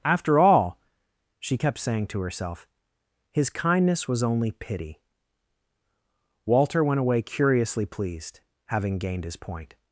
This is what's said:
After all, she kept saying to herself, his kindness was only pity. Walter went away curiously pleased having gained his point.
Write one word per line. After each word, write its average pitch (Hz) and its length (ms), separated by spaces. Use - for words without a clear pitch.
After 151 360
all, 156 400
she - 180
kept 139 220
saying 110 300
to 101 140
herself, 90 460
his 143 180
kindness 180 580
was 120 160
only 117 280
pity. 85 500
Walter 139 380
went 139 180
away 123 200
curiously 120 640
pleased 87 560
having 101 320
gained 92 260
his 85 120
point. 82 420